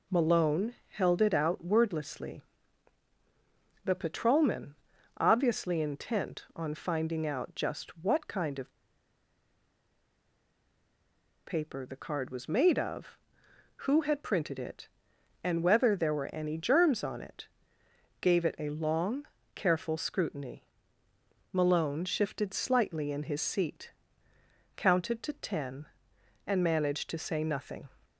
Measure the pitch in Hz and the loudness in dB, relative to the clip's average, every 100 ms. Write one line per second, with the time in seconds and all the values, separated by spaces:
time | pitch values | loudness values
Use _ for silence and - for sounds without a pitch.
0 | _ 175 160 170 156 156 220 - _ - | _ 2 4 4 4 2 -2 -6 _ 0
1 | 180 175 214 160 156 180 175 214 233 156 | 2 4 4 4 2 -2 2 2 4 0
2 | 151 - - 165 _ _ _ _ _ _ | -6 -10 -10 -10 _ _ _ _ _ _
3 | _ _ _ _ _ _ _ _ 190 185 | _ _ _ _ _ _ _ _ -2 -2
4 | 165 - 226 294 285 131 131 - _ _ | -2 0 2 4 4 0 -8 -16 _ _
5 | _ - 170 233 254 220 - 170 151 143 | _ 0 4 4 2 0 -2 0 0 -4
6 | - 170 139 - - - 160 156 - 160 | -2 -2 -2 -8 -14 -6 -4 -4 -2 -2
7 | 160 160 156 139 120 - 135 135 - - | 0 -2 -2 -4 -6 -4 -4 -4 -12 -6
8 | 180 294 - 202 160 135 131 _ _ _ | -2 -2 -2 -4 -4 -4 -10 _ _ _
9 | _ _ _ _ _ _ _ _ _ _ | _ _ _ _ _ _ _ _ _ _
10 | _ _ _ _ _ _ _ _ _ _ | _ _ _ _ _ _ _ _ _ _
11 | _ _ _ _ - 165 151 135 127 131 | _ _ _ _ -6 -4 -4 -8 -8 -10
12 | - 147 135 127 - 180 349 196 107 80 | -6 -4 -4 -6 -2 2 4 2 -2 -6
13 | - - _ _ _ - _ - - 294 | -10 -20 _ _ _ -20 _ -8 0 2
14 | 294 294 - 185 151 135 123 - - _ | 2 -4 0 -2 -2 -6 -8 -10 -20 _
15 | _ _ _ _ 185 170 170 220 247 196 | _ _ _ _ -2 0 4 4 4 2
16 | 156 151 139 - 156 160 190 294 349 240 | 0 0 -4 -6 -4 -4 2 4 4 2
17 | 135 120 - - - _ _ _ _ _ | -2 -6 -12 -16 -20 _ _ _ _ _
18 | _ _ 185 175 165 - 151 151 156 160 | _ _ 2 4 2 -2 -4 -2 0 0
19 | 185 269 285 _ _ - 185 165 - 160 | 0 -4 -8 _ _ -2 0 2 0 -4
20 | - - 165 143 135 123 _ _ _ _ | -2 -2 -2 -4 -10 -12 _ _ _ _
21 | _ _ _ _ _ 185 180 175 151 143 | _ _ _ _ _ 2 4 4 2 -2
22 | 180 - 202 - 208 - - 254 - 160 | -4 -2 -4 -2 -4 -4 0 0 0 -2
23 | 147 143 143 147 - - 165 - - _ | -2 -4 -4 -4 -2 -2 -2 -4 -20 _
24 | _ _ _ _ _ _ _ - 202 180 | _ _ _ _ _ _ _ 0 4 4
25 | - 233 - - - 170 131 131 151 _ | 2 -4 -4 -8 -4 -4 -4 -8 -12 _
26 | _ _ _ _ - 185 175 160 147 147 | _ _ _ _ -2 2 4 2 2 -2
27 | - 160 - 156 156 139 - 135 139 - | -4 -6 -4 -2 0 -2 -4 -12 -12 -20
28 | _ | _